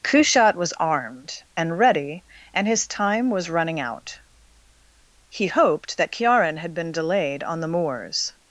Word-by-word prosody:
Kushat 260 -8 +6
was 175 -1 -3
armed 145 -2 -4
and 165 0 -2
ready 160 - +2 0.3
and 190 +3 +1
his 225 -1 +2
time 210 +4 0
was 185 -6 -3
running 165 -1 -1
out. 120 -5 -8 1.1
He 200 - -2
hoped 335 - +1
that - - 0
Ciaran 235 -10 +3
had 170 +2 -9
been 165 0 -6
delayed 160 -3 -2
on 165 0 -6
the 160 - -5
moors. 165 -5 -3
170 Hz, 150 wpm, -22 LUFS, 160-210 Hz, 1.1 s, Kushat